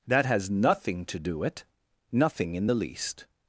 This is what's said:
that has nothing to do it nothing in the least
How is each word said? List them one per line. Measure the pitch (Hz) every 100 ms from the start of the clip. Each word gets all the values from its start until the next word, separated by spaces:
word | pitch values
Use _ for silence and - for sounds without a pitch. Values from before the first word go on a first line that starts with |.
| -
that | 131
has | 131 110 95
nothing | 101 123 196 - 90
to | 87 87
do | 80 80
it | - - - _ _ _ _
nothing | 117 151 - 85
in | 87 107
the |
least | 120 80 58 - - - _